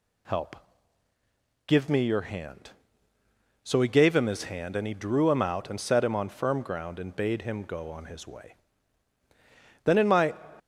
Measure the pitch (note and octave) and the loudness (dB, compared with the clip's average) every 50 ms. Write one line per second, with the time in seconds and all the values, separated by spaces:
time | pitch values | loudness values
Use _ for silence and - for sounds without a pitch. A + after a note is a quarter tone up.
0 | _ _ _ _ _ - - E2+ D2+ - - - _ _ _ _ _ _ _ _ | _ _ _ _ _ -4 -4 -4 -4 -6 -14 -20 _ _ _ _ _ _ _ _
1 | _ _ _ _ _ _ _ _ _ _ _ _ _ - D3+ D3 C3+ D3 D3 C3 | _ _ _ _ _ _ _ _ _ _ _ _ _ 4 4 4 4 4 2 2
2 | B2 A#2 A2 G#2 - - G#2+ F2+ D#2 C#2+ C#2 - - - - _ _ _ _ _ | 2 2 0 0 -2 -4 -10 -10 -10 -12 -16 -18 -20 -20 -20 _ _ _ _ _
3 | _ _ _ _ _ _ _ _ _ _ _ _ _ - - B2+ B2+ A#2+ C3 C#3+ | _ _ _ _ _ _ _ _ _ _ _ _ _ 0 2 2 2 4 6 6
4 | D3+ E3 E3 D#3 B2 G#2+ G2+ - - - G2 F2 E2+ F2+ F#2+ G#2 G#2 G#2+ G#2+ G2 | 6 8 6 2 0 0 -2 -4 -6 -10 -8 -8 -8 -6 -4 -4 -4 -4 -8 -6
5 | G2+ G2+ A#2 C#3 D#3 D#3+ D3 C3+ G2+ F2+ F2 F#2+ - - G2+ G2+ - - B2+ A#2+ | -4 -2 0 2 2 2 2 2 0 0 -2 -6 -6 -8 -10 -8 0 2 2 2
6 | B2 A#2 A2+ G#2 G2+ G2 - - - C3 C#3 C#3 B2 - F#2 E2 E2 E2+ E2+ F#2 | 2 2 -2 -2 -4 -6 -6 -4 -2 -2 -2 -2 -4 -6 -8 -8 -8 -10 -10 -10
7 | F#2 F#2 F2+ - G#2 G#2+ A2+ A2 - A#2 G#2+ G#2 G2 - F2+ E2 D#2+ D#2+ D#2 D#2+ | -10 -10 -6 -4 -2 -2 -2 -4 -4 -6 -8 -8 -8 -8 -10 -10 -10 -10 -12 -12
8 | D#2+ D2+ F2 E2 - - - - - - - _ _ _ _ _ _ _ _ _ | -14 -14 -16 -16 -16 -16 -16 -18 -20 -20 -20 _ _ _ _ _ _ _ _ _
9 | _ _ _ _ _ _ _ _ _ _ _ _ _ _ _ _ _ D3+ E3+ G#3+ | _ _ _ _ _ _ _ _ _ _ _ _ _ _ _ _ _ 2 4 4
10 | G#3+ G#3 G3 F3+ E3 D3+ - - - - - - _ | 6 6 6 4 4 2 -2 -8 -16 -20 -20 -20 _